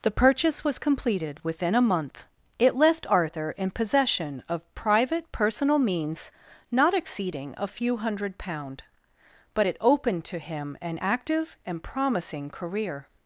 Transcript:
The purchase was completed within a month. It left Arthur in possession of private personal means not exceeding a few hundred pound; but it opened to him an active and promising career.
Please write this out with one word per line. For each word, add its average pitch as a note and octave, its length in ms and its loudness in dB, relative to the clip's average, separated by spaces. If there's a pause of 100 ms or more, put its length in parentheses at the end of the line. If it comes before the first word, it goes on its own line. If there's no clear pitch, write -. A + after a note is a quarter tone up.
The G#3+ 80 2
purchase C4+ 520 2
was C#4+ 160 -2
completed G3 640 0
within E3+ 320 0
a B3 60 6
month. F3 440 0 (320)
It B3 180 4
left D#4+ 320 4
Arthur D#3+ 440 2
in F#3+ 180 -2
possession G3+ 800 0
of E3+ 140 -2 (100)
private B3 580 0
personal C#4 460 2
means E3+ 540 -2 (400)
not C#4+ 240 4
exceeding E3 640 -4
a G3 100 -4
few A#3+ 300 -2
hundred G3+ 400 -4
pound; D3 460 -8 (680)
but G#3 140 2
it F#3 160 -2
opened A3+ 440 4
to E3+ 140 -6
him D3 420 -8
an E3 180 -4
active D#4 680 -2
and E3+ 180 -6
promising F3+ 680 -4
career. F3 560 -6 (180)